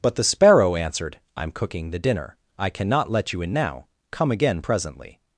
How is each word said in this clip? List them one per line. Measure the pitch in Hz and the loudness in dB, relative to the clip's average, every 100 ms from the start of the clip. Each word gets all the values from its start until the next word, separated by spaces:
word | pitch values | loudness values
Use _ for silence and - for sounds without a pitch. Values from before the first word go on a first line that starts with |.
But | 123 | 0
the | - | 0
Sparrow | - - 202 185 95 | -2 6 8 8 6
answered: | 85 80 - 80 - _ | 0 -4 -6 -8 -10 _
"I'm | - 78 | -8 -8
cooking | - 107 87 82 | -6 -6 -6 -6
the | 87 | -2
dinner; | 131 101 62 - _ - | 0 -2 -4 -16 _ -6
I | 95 | -6
cannot | - 98 139 127 | -2 0 0 0
let | 110 - | -2 -2
you | 87 | -6
in | 85 | -4
now; | 135 110 65 - _ _ | -2 -4 -6 -18 _ _
come | - 156 | -2 0
again | 107 143 87 | 2 0 0
presently." | 78 107 85 67 57 - _ | -2 -2 -2 -12 -20 -20 _